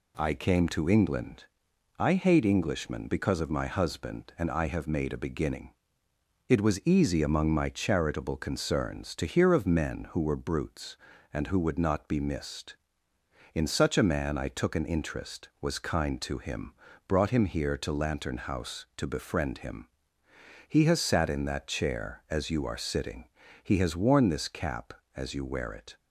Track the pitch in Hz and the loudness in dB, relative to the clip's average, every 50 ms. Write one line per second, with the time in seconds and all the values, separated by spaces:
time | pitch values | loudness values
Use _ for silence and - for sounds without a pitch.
0 | _ _ _ - 78 78 76 - - 98 92 90 87 82 - 85 76 78 104 110 | _ _ _ -2 0 0 0 0 2 2 4 4 4 2 2 0 2 4 6 6
1 | 98 82 69 62 57 - 58 - - _ _ _ _ _ _ _ _ _ _ - | 6 4 0 -4 -4 -8 -14 -18 -20 _ _ _ _ _ _ _ _ _ _ -2
2 | 101 139 180 190 - 185 175 156 113 98 101 95 82 76 65 - - - 62 57 | 0 0 0 2 4 4 4 6 6 4 4 4 2 0 -4 -6 -6 -8 -8 -8
3 | 55 - 90 87 - 107 95 80 80 71 73 69 67 67 - 98 90 78 - - | -4 -4 -4 0 2 0 0 0 0 -2 0 -2 -2 -2 0 0 0 0 -2 -6
4 | - 60 57 57 - - - - 85 78 64 80 82 76 80 85 76 78 78 71 | -10 -10 -10 -10 -12 -16 -6 -4 -4 -2 0 -2 -2 -2 -2 -4 -2 -2 -2 -2
5 | 67 65 64 62 71 67 64 65 80 73 65 65 - - _ _ _ _ _ _ | -2 -4 -4 -6 -6 -8 -4 -2 -2 -2 -2 -4 -10 -16 _ _ _ _ _ _
6 | _ _ _ _ _ _ _ _ _ _ 131 104 98 110 98 92 _ 170 - 196 | _ _ _ _ _ _ _ _ _ _ 4 4 6 2 2 2 _ 4 6 6
7 | 175 85 87 80 73 73 80 78 78 78 78 76 71 69 - - - - 104 90 | 6 6 4 2 2 4 2 2 4 4 2 2 0 -2 -4 -4 0 2 2 2
8 | 80 76 73 76 67 71 69 - - 73 69 - - - 82 71 62 52 50 50 | 2 2 -2 -2 -4 -6 -6 -6 -4 -6 -6 -6 -2 0 0 0 0 -2 -8 -12
9 | - - - - - 85 - 175 180 185 175 147 98 92 85 82 76 67 58 - | -12 -12 -6 -6 -6 0 2 4 4 6 4 4 4 4 2 4 2 0 -4 -6
10 | - - - 90 78 76 73 65 64 - 82 76 62 - _ - - - - _ | -10 -4 -2 -2 0 0 0 -2 -2 -2 -2 -2 -2 -4 _ -16 -16 -16 -16 _
11 | - - - - _ _ - 73 73 - 95 95 82 80 71 76 82 80 76 73 | -20 -20 -20 -20 _ _ -6 -6 -4 0 0 0 0 0 0 0 0 0 0 -2
12 | _ _ 80 73 73 71 69 65 - - - - - - - _ _ _ _ _ | _ _ -2 -2 -2 -2 -4 -4 -8 -12 -14 -14 -16 -16 -20 _ _ _ _ _
13 | _ _ _ _ _ _ _ _ - - _ 82 78 76 - - 156 156 - 160 | _ _ _ _ _ _ _ _ -20 -6 _ 0 0 0 4 2 2 4 4 4
14 | 117 90 76 71 71 71 76 67 67 69 - - - - - 80 78 - 82 78 | 4 4 4 2 0 -2 -2 -2 -4 -4 -4 -2 -4 -2 0 -2 -2 0 -2 -2
15 | 73 - - - - - - - - - _ _ - 71 - - - - - 85 | -2 -4 -8 -8 -8 -10 -14 -16 -18 -20 _ _ -6 -4 -4 -4 -6 -2 -2 0
16 | 76 71 67 64 - - 69 64 - - 62 52 50 - _ _ - - - _ | 0 0 -2 -4 -6 -6 -6 -6 -6 -8 -8 -8 -8 -12 _ _ -20 -20 -20 _
17 | _ - 95 92 104 101 123 123 107 85 - 82 73 71 71 71 - 87 76 73 | _ 2 4 4 4 4 4 2 2 2 0 0 0 0 -2 -2 -2 -4 -2 0
18 | 78 78 76 71 - 76 64 - - - 67 62 58 - - - - _ _ - | 0 -2 -2 -4 -6 -6 -6 -6 -6 -6 -6 -6 -8 -10 -12 -14 -16 _ _ -8
19 | - 71 76 67 - - - 87 76 67 62 - - 62 52 53 50 _ _ _ | -6 -4 -4 -6 -6 -2 -2 -2 0 -2 -4 -8 -10 -10 -10 -10 -14 _ _ _
20 | _ _ _ _ _ _ _ - - - - - - _ - 151 160 156 170 - | _ _ _ _ _ _ _ -20 -20 -20 -20 -20 -16 _ 2 4 6 6 4 2
21 | - - - 85 80 73 73 71 71 69 71 71 - - - - 87 73 62 57 | 2 2 4 4 4 2 0 -2 -2 -2 -2 -4 -6 -6 -4 -2 0 -2 -2 -2
22 | 52 52 55 - _ _ 80 76 69 - 82 76 67 60 58 - - - - 80 | -6 -8 -10 -14 _ _ -4 -4 -2 0 -2 -2 -2 -2 -6 -6 -6 -4 -4 -4
23 | - - - - - _ _ _ - - - - _ - 107 87 92 85 80 87 | -4 -4 -10 -12 -16 _ _ _ -20 -20 -20 -20 _ 0 2 2 2 0 0 0
24 | 98 123 143 143 127 95 76 67 - - - - - 78 62 58 - _ - _ | 2 4 6 6 6 4 2 0 -4 -8 -8 -6 -4 -4 -4 -6 -10 _ -20 _
25 | _ _ _ 67 67 67 - 69 67 65 65 65 60 55 52 - _ - - _ | _ _ _ -8 -8 -6 -6 -6 -6 -4 -4 -6 -6 -6 -8 -12 _ -20 -20 _
26 | _ _ | _ _